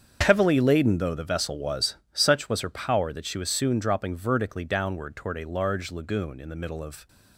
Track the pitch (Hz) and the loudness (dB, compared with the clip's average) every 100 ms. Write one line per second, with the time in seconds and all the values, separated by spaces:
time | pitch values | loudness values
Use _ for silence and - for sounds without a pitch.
0 | _ _ - 202 185 139 127 151 131 90 | _ _ 4 6 6 6 6 6 4 2
1 | 90 80 80 87 - 73 71 69 - - | 0 -2 -2 -2 -2 -4 -4 -2 -2 -4
2 | _ - - 143 - 107 90 - - 113 | _ 0 2 2 0 -4 -4 -6 0 2
3 | 82 76 - 95 90 - 131 117 107 98 | 0 -4 -8 -6 -4 0 2 2 2 0
4 | 92 87 104 127 107 92 85 98 95 90 | -2 -4 0 0 0 -4 -2 0 0 -4
5 | 76 - 98 82 80 87 95 98 87 85 | -8 -8 -6 -6 -4 -2 0 -2 -6 -10
6 | 80 107 82 65 76 82 82 80 78 - | -4 -2 -4 -8 -10 -8 -6 -6 -8 -12
7 | - _ _ | -20 _ _